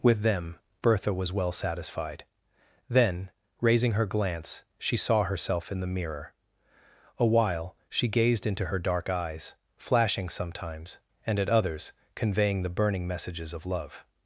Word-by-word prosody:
With 115 -4 +5
them 90 -6 0 0.2
Bertha 110 -3 +3
was 95 -1 -2
well 95 -2 0
satisfied. 80 -3 -3 0.6
Then, 100 -7 +3 0.3
raising 120 0 +5
her 110 +2 +2
glance, 95 -5 -1 0.2
she - - 0
saw 110 -2 +5
herself 90 -3 -1
in 95 - -3
the 90 - -3
mirror: 85 -5 -5 0.8
a - - +4
while 95 -7 +2
she 120 - +1
gazed 115 -1 +3
into 100 -2 -1
her 95 - -1
dark 90 0 -1
eyes, 85 -3 -2 0.2
flashing 110 -6 +2
sometimes 85 0 -3 0.3
and 105 -2 0
at 100 - +1
others 95 -9 +2 0.2
conveying 100 -2 +1
the 90 - -2
burning 95 -1 0
messages 85 -2 -3
of 85 0 -9
love. 90 -1 -6
95 Hz, 145 wpm, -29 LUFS, 85-105 Hz, 0.8 s, With